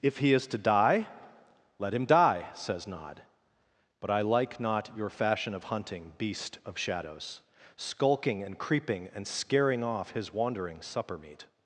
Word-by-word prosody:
If 140 Hz, -1 st, +2 dB
he 140 Hz, +1 st, +5 dB
is 130 Hz, 0 st, +4 dB
to 120 Hz, -, -3 dB
die, 110 Hz, -, +5 dB, 0.7 s
let 100 Hz, +1 st, -4 dB
him 125 Hz, +2 st, 0 dB
die, 155 Hz, -, +6 dB
says -, -, -6 dB
Nod. -, -, -12 dB, 0.8 s
But -, -, -8 dB
I 105 Hz, 0 st, +3 dB
like 120 Hz, +3 st, +1 dB
not 110 Hz, -1 st, -1 dB
your 105 Hz, -2 st, -4 dB
fashion 110 Hz, +1 st, 0 dB
of 95 Hz, -2 st, -9 dB
hunting, 95 Hz, -7 st, -7 dB
Beast 105 Hz, -2 st, -5 dB
of -, -, -12 dB
Shadows, 75 Hz, -1 st, -5 dB, 0.3 s
skulking 135 Hz, -7 st, +1 dB
and 100 Hz, -1 st, -10 dB
creeping 145 Hz, -, -1 dB
and 100 Hz, -1 st, -9 dB
scaring 135 Hz, 0 st, +2 dB
off 115 Hz, -2 st, -3 dB
his 110 Hz, -3 st, -6 dB
wandering 95 Hz, -8 st, -3 dB
supper -, -, -6 dB
meat. 75 Hz, 0 st, -18 dB
110 Hz, 160 wpm, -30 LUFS, 100-130 Hz, 0.8 s, die